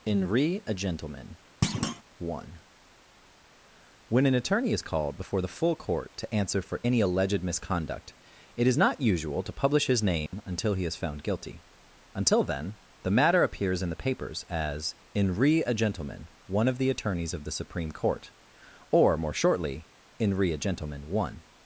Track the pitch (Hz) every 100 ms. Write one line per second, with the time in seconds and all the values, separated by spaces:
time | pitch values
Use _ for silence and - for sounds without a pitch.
0 | - 101 90 117 151 185 - 95 95 80
1 | 78 69 - 87 - - - - - -
2 | - - 85 78 - 85 - - - -
3 | - - - - - - - - - -
4 | - 120 139 127 - 208 254 110 - 80
5 | 76 69 95 98 90 - 170 160 - 82
6 | 64 - - 107 98 101 - 90 120 123
7 | 98 90 95 98 90 - - 90 80 57
8 | - - - - - - 120 127 214 -
9 | 120 87 76 73 98 - 139 147 - 123
10 | 104 85 76 101 - 87 110 95 85 -
11 | 80 76 107 92 - 80 - - - -
12 | - 98 95 233 107 69 82 107 - -
13 | 95 107 151 180 147 - 95 92 87 82
14 | 131 127 - - - 85 76 73 78 -
15 | - 101 98 90 143 160 139 113 110 92
16 | 73 50 78 - - 98 120 127 131 127
17 | 104 87 85 82 76 - - 90 80 -
18 | 107 76 - - - - - - - 170
19 | 120 80 78 - 180 117 78 69 - -
20 | - - 104 95 95 76 101 90 76 71
21 | 73 101 78 92 - -